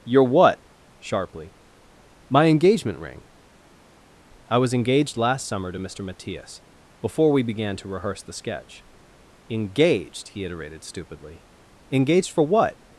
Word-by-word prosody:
"Your 130 Hz, +3 st, +5 dB
what?" 125 Hz, -, +5 dB, 0.3 s
sharply. -, -, -7 dB, 0.7 s
"My 140 Hz, +5 st, +5 dB
engagement 155 Hz, -, +3 dB
ring. -, -, -15 dB, 1.3 s
I 120 Hz, -, +2 dB
was 130 Hz, 0 st, +1 dB
engaged 130 Hz, +3 st, +1 dB
last 125 Hz, +3 st, 0 dB
summer 95 Hz, -4 st, -7 dB
to 95 Hz, -, -10 dB
Mister 95 Hz, +1 st, -11 dB
Matthias, 95 Hz, -1 st, -13 dB, 0.4 s
before 155 Hz, -1 st, +2 dB
we 140 Hz, -2 st, +3 dB
began 110 Hz, -4 st, -5 dB
to 95 Hz, -, -13 dB
rehearse 95 Hz, -1 st, -8 dB
the -, -, -18 dB
sketch." -, -, -11 dB, 0.6 s
"Engaged?" 105 Hz, -4 st, 0 dB
he 100 Hz, -, -10 dB
iterated 80 Hz, -3 st, -12 dB
stupidly. -, -, -15 dB, 0.5 s
"Engaged 155 Hz, +8 st, +2 dB
for 165 Hz, -, +2 dB
what?" 210 Hz, +10 st, +2 dB
120 Hz, 130 wpm, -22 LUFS, 95-140 Hz, 1.3 s, Your